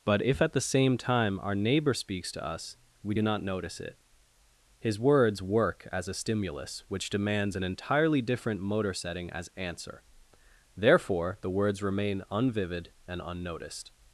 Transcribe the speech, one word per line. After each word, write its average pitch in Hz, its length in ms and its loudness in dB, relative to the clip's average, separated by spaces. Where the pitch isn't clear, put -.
But 104 180 4
if 120 200 2
at 160 120 4
the 131 80 2
same 131 360 4
time 113 440 2
our 101 140 -2
neighbor 127 380 2
speaks - 400 -6
to - 120 -8
us, - 320 -8
we 104 120 -2
do 107 80 2
not 107 220 0
notice 92 360 -6
it; - 180 -10
his 107 180 -2
words 117 440 4
work 98 500 0
as 92 160 -4
a 95 60 -6
stimulus 92 760 -4
which 95 220 -4
demands 101 460 0
an 95 80 -2
entirely 143 580 2
different 113 400 -2
motor 101 320 0
setting 87 360 -6
as 87 260 -8
answer. - 480 -8
Therefore 95 680 4
the 101 80 -4
words 98 320 0
remain 98 500 -2
unvivid 98 560 0
and 90 160 -6
unnoticed. 87 680 -8